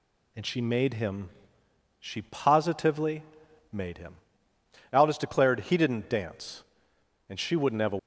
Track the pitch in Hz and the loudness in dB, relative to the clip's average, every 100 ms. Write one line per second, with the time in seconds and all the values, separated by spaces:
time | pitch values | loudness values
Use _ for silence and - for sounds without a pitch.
0 | _ _ _ - 107 127 117 120 135 110 | _ _ _ -12 -6 -4 0 2 0 0
1 | 110 98 95 - _ _ _ _ _ _ | -4 -4 -10 -16 _ _ _ _ _ _
2 | - 113 - - 139 151 160 160 160 151 | -12 -10 -10 -2 4 4 2 0 -2 0
3 | 156 156 151 - _ _ _ 104 92 85 | -4 -6 -14 -20 _ _ _ -8 -8 -10
4 | 85 85 _ _ _ _ _ - _ 131 | -16 -18 _ _ _ _ _ -20 _ 4
5 | 151 143 139 - 131 120 - 175 156 113 | 4 4 -2 4 4 4 0 2 2 0
6 | 95 110 85 - - - _ _ _ _ | -2 -4 -4 -12 -16 -18 _ _ _ _
7 | _ _ _ 98 - 170 139 110 107 98 | _ _ _ -10 -2 0 2 2 0 0